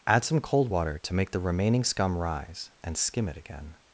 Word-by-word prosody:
Add 115 - +6
some 160 +2 +2
cold 140 -3 +2
water 85 -6 -1
to 90 - -6
make 95 +1 0
the 95 - -2
remaining 100 +7 +2
scum 95 -6 +1
rise, 85 -4 -6
and 85 -2 -8
skim - - +1
it - - -9
again. 75 +2 -15
90 Hz, 215 wpm, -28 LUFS, 85-115 Hz, -, Add